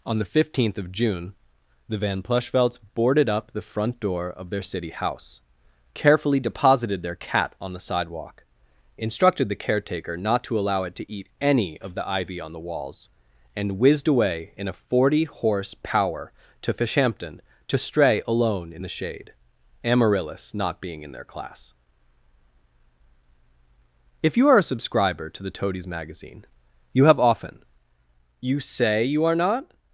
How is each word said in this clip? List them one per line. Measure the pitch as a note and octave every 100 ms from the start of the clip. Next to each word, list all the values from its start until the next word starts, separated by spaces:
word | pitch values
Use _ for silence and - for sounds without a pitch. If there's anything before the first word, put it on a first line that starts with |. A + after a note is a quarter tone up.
On | - A2
the |
fifteenth | G#2 D#3 D#3 - A2+ G2+
of | F2+
June | F#2 A#2 F2+ F2 - _ _ _ _ -
the | G#2+
Van | G2+ F#2+
Plushvelts | F#2 B2 - B2+ B2 - -
boarded | - A#2+ D3 A#2+
up | G#2+ -
the | G#2+
front | - - A2 B2
door | G2+ F2+ F2+
of | - F2+
their | G2+
city | F#2+ F#2 E2
house, | - F2+ C#2+ - - _ _ _ _ _
carefully | - D3 D#3 D3 C#3
deposited | A2+ - C3+ C3 A2 F#2+
their | F2 F2+
cat | - B2+ C#3 _
on | F#2+
the | F2+
sidewalk, | - F2+ E2+ E2 - - _ _ _ _ _ -
instructed | A2 - A#2+ - A2
the |
caretaker | G2+ - G#2 - F2 E2+
not | E2+ G#2 A#2+
to | - A2
allow | G2+ G2
it | F#2
to | - G#2+
eat | G#2 - _
any | C#3+ C3+ F2+ D#2
of | G2
the | F2+ F#2
ivy | F#2+ F2+ F2
on | D#2+
the | D#2+
walls, | E2+ D#2+ C#2 - - _ _ _ _ G#2+
and | G2+ G2
whizzed | C3 D3+ D#3+
away | C3 G2+ E2 E2 -
in | G2+
a |
forty | - _ B2 C3+ D3+
horse | D#3+ - A2+ G2+ G2 -
power | - A2 G2 D#2 C#2+ _ _ _
to | -
Fishampton | - A#2 - C3 G#2+ E2 E2 _ _ -
to | B2
stray | - - C#3 A2
alone | - A#2 A2+ G2 E2+
in | E2
the | F#2
shade, | - F2+ D#2 - _ _ _ _ _
Amaryllis | A#2 B2 A2+ G2 D#2 - -
not | G#2 F#2 E2
being | F#2 D#2
in | D2
their | B1+ -
class. | - - - - _ _ _ _ _ _ _ _ _ _ _ _ _ _ _ _ _ _ _ _ _ _ _ _ _
If | D#3 A3+
you | C#4+
are | A#3+
a |
subscriber | - A#2+ - A#2 F#2+ E2 D#2+
to | -
the | G2
Toadies' | - G2 F#2 F2+
Magazine, | E2+ D#2+ E2 C#2+ - - _ _ _ _
you | B2 -
have | -
often, | A#2+ A2+ - - _ _ _ _ _ _ _ _
You | B2+ C#3
say | - - A2+ G#2+
you | B2+ D3+ E3
are | E3
not? | F3+ B3 - _ _